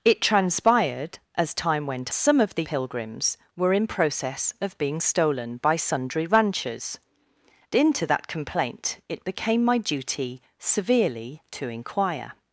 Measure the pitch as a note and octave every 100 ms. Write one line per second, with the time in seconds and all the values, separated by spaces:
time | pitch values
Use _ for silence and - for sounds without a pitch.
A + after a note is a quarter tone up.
0 | A#3+ - - G#3 F#3 - A3+ A#3+ D#3 B2
1 | D#3 - _ - D#3+ - E3+ D3+ C#3+ B2+
2 | B2+ - D4 D4 G#3 - D#3+ C#3 B2+ B2
3 | A2 A2 - - _ - F3+ G3 G#3+ -
4 | D#3 - C3 C#3+ - - G3 - C#3+ D#3
5 | - - D#3+ C3+ A#2 A#2+ D#3 D#3+ - C#3
6 | C3 D#3+ E3 A3 G#3+ F#3 B2+ A#2 - -
7 | _ _ _ _ _ _ _ B3 D#4 -
8 | D3+ D3 - E3 C#3+ F3+ B2 - - -
9 | - E3+ - - A3+ A3+ A#3+ B3 G#3 C#3+
10 | B2+ - B2+ B2+ _ _ - - F#3 B3
11 | F#3 A2+ A#2 D#3 _ - B2+ A#2 A#2 -
12 | F#3+ D3 A2 - _